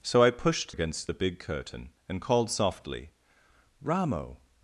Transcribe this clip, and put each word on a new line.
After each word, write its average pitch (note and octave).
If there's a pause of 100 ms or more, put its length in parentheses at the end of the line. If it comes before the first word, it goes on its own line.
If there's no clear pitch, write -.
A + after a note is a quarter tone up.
So B2
I B2
pushed -
against D#2+
the E2+
big F#2
curtain, C2+ (180)
and F2+
called A#2+
softly, C#2+ (720)
Ramo! C#3 (260)